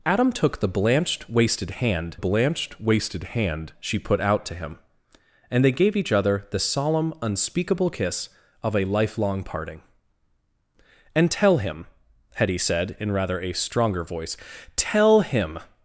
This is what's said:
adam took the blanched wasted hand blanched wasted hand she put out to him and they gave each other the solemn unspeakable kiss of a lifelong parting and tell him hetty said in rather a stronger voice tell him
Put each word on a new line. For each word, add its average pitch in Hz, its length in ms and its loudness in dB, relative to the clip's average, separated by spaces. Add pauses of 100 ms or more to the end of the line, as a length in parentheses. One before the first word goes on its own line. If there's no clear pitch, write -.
adam 233 260 2
took - 280 0
the 107 80 0
blanched 113 600 0
wasted 117 420 2
hand 85 460 -2
blanched 113 640 -2
wasted 110 440 0
hand 80 560 -4
she - 180 -4
put 92 220 0
out 101 240 0
to - 100 -10
him 82 240 -10 (720)
and 123 140 4
they 135 80 6
gave 196 240 2
each 196 160 -2
other 101 380 2
the 98 100 -2
solemn 160 640 -2
unspeakable 175 680 -2
kiss - 380 -4 (340)
of 110 140 -2
a 98 80 2
lifelong 101 580 -2
parting 80 400 -10 (1300)
and 165 160 4
tell 190 280 4
him 85 280 -4 (480)
hetty 95 240 0
said 87 420 0
in 104 120 -2
rather 92 280 -2
a 90 140 -6
stronger 101 500 -2
voice 82 320 -8 (400)
tell 214 460 4
him 87 360 -2 (280)